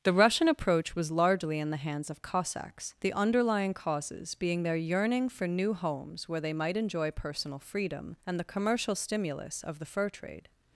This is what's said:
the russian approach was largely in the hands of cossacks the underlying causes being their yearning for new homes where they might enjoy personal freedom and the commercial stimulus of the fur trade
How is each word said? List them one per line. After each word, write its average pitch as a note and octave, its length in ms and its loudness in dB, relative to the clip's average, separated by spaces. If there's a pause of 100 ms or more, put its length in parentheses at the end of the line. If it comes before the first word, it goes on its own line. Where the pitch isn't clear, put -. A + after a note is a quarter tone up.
the F#3 100 6
russian A3 340 8
approach F3 480 4
was D#3+ 160 0
largely E3+ 480 2
in D3+ 100 -2
the D3+ 80 -2
hands D3 320 -4
of D3+ 140 -10
cossacks - 760 -4
the F#3+ 120 0
underlying G#3+ 640 2
causes - 580 -4
being F3 300 0
their E3 120 2
yearning G3+ 540 0
for - 180 -4
new F#3 280 0
homes D#3 520 -6
where E3 140 -2
they D#3 120 -2
might D#3+ 220 -2
enjoy F3 360 0
personal C#3+ 480 -6
freedom E3+ 680 -6
and F3+ 140 -2
the F3 40 -4
commercial G#3+ 520 0
stimulus F#3 680 -4
of D3+ 140 -8
the D3+ 80 -10
fur G3+ 240 -2
trade - 400 -14 (260)